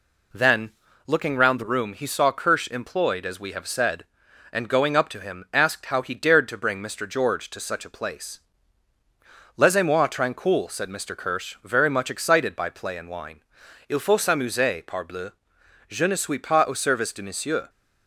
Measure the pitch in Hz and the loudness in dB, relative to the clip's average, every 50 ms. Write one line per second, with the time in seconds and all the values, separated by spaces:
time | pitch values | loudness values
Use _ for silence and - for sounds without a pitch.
0 | _ _ _ _ _ _ - 98 123 131 120 110 110 107 _ _ _ _ _ _ | _ _ _ _ _ _ -4 4 4 4 4 4 0 -10 _ _ _ _ _ _
1 | _ - 147 165 170 156 139 127 131 131 131 123 117 104 127 131 117 104 98 - | _ -2 -2 -2 0 -2 2 4 4 4 4 2 -2 -2 -2 -2 -2 -4 -6 -8
2 | 143 135 - - 147 135 - - - 175 165 151 - - - 123 117 - - 185 | -8 -6 0 2 2 2 2 2 2 2 2 2 0 -6 -8 -8 -8 -6 -2 0
3 | 175 131 95 92 87 92 92 92 101 95 90 92 - - - 131 123 107 85 82 | 0 0 0 -2 -6 -8 -8 -8 -10 -8 -8 -8 -8 -6 -2 0 0 0 0 -4
4 | - _ _ _ _ _ - - - - - 110 143 151 131 131 139 147 147 151 | -12 _ _ _ _ _ -20 -20 -20 -8 -6 -6 -4 2 2 2 2 4 2 2
5 | 156 - - 104 92 101 92 90 - _ - 135 151 160 - - - - 139 131 | 2 2 -6 -12 -10 -10 -10 -10 -12 _ 2 2 2 2 0 -6 -8 -4 -4 -2
6 | 127 - 127 104 - 156 165 156 131 - 120 101 117 113 101 95 101 110 - - | -2 -4 -10 -2 2 4 4 4 4 2 -10 -4 -4 -4 -4 -4 -8 -10 -8 -8
7 | 104 98 - 131 131 120 98 82 - - - 101 - - 110 - - 87 - - | -10 -6 -2 0 2 2 0 -2 -6 -12 -14 -12 -6 -6 -6 -6 -8 -14 -10 -6
8 | 113 101 78 - - - - - _ _ _ _ _ _ _ _ _ _ _ _ | -6 -6 -6 -8 -12 -14 -14 -16 _ _ _ _ _ _ _ _ _ _ _ _
9 | _ _ _ _ _ - - - - - _ - 135 180 180 196 185 156 147 160 | _ _ _ _ _ -20 -20 -20 -20 -20 _ 4 4 6 6 4 4 4 4 4
10 | 147 127 - - 131 127 120 - - 185 185 131 90 - - - 104 95 98 98 | 4 2 2 -2 -2 -2 -2 -2 0 2 2 2 0 -4 -6 -8 -8 -6 -6 -10
11 | - - 95 - - 95 90 92 - - - _ - 95 113 127 147 151 139 127 | -10 -10 -10 -6 -4 -4 -4 -4 -4 -10 -14 _ -8 0 2 4 4 4 2 0
12 | 127 - 127 - - - 165 165 135 101 90 - 87 87 - - - 95 90 87 | -2 -2 -8 -6 2 4 4 4 4 0 -4 -4 -6 -6 -6 -6 -8 -8 -8 -8
13 | 82 87 87 85 78 78 80 78 _ _ _ _ - - - - - _ 143 143 | -10 -10 -10 -10 -10 -12 -16 -20 _ _ _ _ -20 -20 -20 -20 -8 _ -4 -2
14 | - - 208 208 - 185 165 147 127 117 104 120 131 127 92 82 - - - 92 | 2 2 2 4 4 0 2 0 0 -2 0 0 0 0 0 -4 -8 -8 -8 -8
15 | 87 85 90 90 90 101 _ _ _ _ _ _ _ _ _ _ _ _ 107 107 | -8 -6 -8 -8 -8 -10 _ _ _ _ _ _ _ _ _ _ _ _ -4 -2
16 | 160 190 196 - - - 147 127 - - 160 156 - - 131 - - 143 131 113 | 0 0 0 -2 -2 -4 -4 -6 0 2 4 4 4 4 0 -2 2 0 2 2
17 | 113 - - - 101 98 95 - - 143 156 131 - - _ _ _ _ _ _ | 0 -4 -4 -10 -12 -10 -8 -8 -4 -2 -4 -4 -4 -8 _ _ _ _ _ _
18 | _ | _